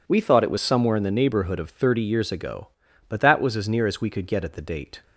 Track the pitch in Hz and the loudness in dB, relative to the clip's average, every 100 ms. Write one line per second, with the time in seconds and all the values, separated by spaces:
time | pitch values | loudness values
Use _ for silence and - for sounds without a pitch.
0 | - 202 - 123 107 101 - 123 120 110 | 0 0 4 4 4 -2 0 2 2 0
1 | 98 104 139 107 90 87 82 _ 131 117 | 0 0 2 0 -2 -6 -8 _ 0 0
2 | 104 113 104 87 64 50 - _ _ _ | 0 -2 -2 -6 -8 -10 -14 _ _ _
3 | _ 110 139 151 135 110 104 113 110 - | _ 2 4 4 2 -2 -2 0 0 -2
4 | 110 104 90 104 82 - 76 78 71 - | -4 -4 -4 -4 -4 -10 -10 -10 -10 -18
5 | _ | _